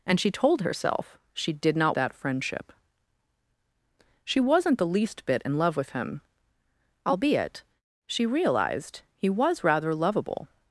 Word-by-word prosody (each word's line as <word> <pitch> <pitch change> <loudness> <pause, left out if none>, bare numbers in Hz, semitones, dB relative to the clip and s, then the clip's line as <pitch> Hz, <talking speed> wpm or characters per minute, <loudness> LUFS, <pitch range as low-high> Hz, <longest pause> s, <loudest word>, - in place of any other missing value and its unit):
And 185 0 +3
she 210 +1 +2
told 270 - +3
herself - - -3 0.2
she 165 - -2
did 155 +1 +1
not 155 -4 +3
that 130 0 -1
friendship. 135 -1 -4 1.5
She 270 - +1
wasn't 305 +1 +4
the 180 - +2
least 200 +5 -2
bit 130 -3 +1
in 140 +3 -1
love 170 0 +2
with 140 0 -3
him - - -6 0.8
albeit 285 +1 +1 0.4
she 235 - 0
realized 295 +10 0
he 195 - 0
was 280 - +1
rather 160 0 +3
lovable. 180 - -2
180 Hz, 140 wpm, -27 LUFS, -, 1.5 s, wasn't